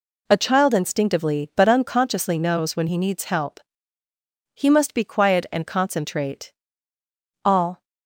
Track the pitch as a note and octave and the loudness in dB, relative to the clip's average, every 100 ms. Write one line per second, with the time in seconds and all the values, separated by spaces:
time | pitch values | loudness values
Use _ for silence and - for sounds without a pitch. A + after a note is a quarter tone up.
0 | _ _ _ G#3 - C4 C#4+ A3 F3+ - | _ _ _ 0 2 2 4 2 0 -2
1 | G#3 E3+ D#3+ D3 D3 - G3 B3 B3 B3 | 0 0 -2 -4 -4 2 4 4 0 -2
2 | B3+ G3 - E3 E3+ E3+ D#3+ - E3 F3 | -2 -4 -4 -2 0 -2 -2 -4 -4 -2
3 | F#3+ F#3 - F3+ C#3+ - _ _ _ _ | -4 -6 -4 -4 -4 -12 _ _ _ _
4 | _ _ _ _ _ _ C#4 D4+ D4 - | _ _ _ _ _ _ 4 4 2 -4
5 | G#3+ - G3 F#3 - E3 D#3+ F#3+ F#3 E3 | -4 0 2 2 -2 -8 -4 -4 -2 -4
6 | D3 D#3 C#3 - - _ _ _ _ _ | -4 -4 -6 -8 -18 _ _ _ _ _
7 | _ _ _ _ G3+ G3 F3 F3+ _ _ | _ _ _ _ 2 2 0 -6 _ _